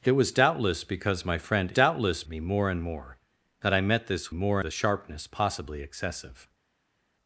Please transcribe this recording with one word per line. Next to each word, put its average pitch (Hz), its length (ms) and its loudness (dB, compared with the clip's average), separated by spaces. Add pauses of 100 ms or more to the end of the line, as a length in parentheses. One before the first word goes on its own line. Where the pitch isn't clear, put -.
It 127 100 4
was 135 180 4
doubtless 131 520 4
because 95 420 -2
my 87 120 2
friend 95 340 0
doubtless 127 560 2
me 80 120 -8
more 98 280 0
and 87 140 -2
more 82 360 -8 (440)
that 98 120 2
I 95 80 4
met 113 260 0
this - 240 -4
more 98 320 0
a 80 80 -4
sharpness 95 560 -2
possibly 76 560 -4
excessive. - 680 -10 (760)